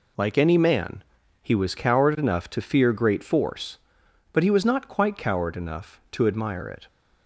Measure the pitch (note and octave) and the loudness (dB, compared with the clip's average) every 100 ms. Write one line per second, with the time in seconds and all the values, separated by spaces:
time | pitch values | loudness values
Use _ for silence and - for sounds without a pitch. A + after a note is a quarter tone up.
0 | _ - G#2 C#3 D#3 F3 E3 B2 E2 F#2+ | _ -4 0 4 4 6 4 2 -2 -12
1 | _ _ _ _ - A2 F#2+ - B2 B2 | _ _ _ _ -2 0 0 -2 0 2
2 | C#3+ D3+ C3+ F2 - - - C#3+ B2 G#2+ | 2 2 0 -2 -4 -10 -2 2 2 2
3 | A2+ G2 - D#3 F2+ - - - _ _ | 0 0 0 -2 -2 -6 -16 -16 _ _
4 | _ _ _ - F#3 G3+ A3 C4 - - | _ _ _ 0 2 2 2 -2 -4 -2
5 | G#3 G3+ A#2 F#2 E2+ F2+ E2 D#2+ - - | -2 -2 -4 -2 -2 -6 -8 -10 -12 -20
6 | _ - A2+ G#2+ G#2+ F2+ A1 G1+ - _ | _ 0 0 0 -6 -8 -10 -14 -20 _
7 | _ _ | _ _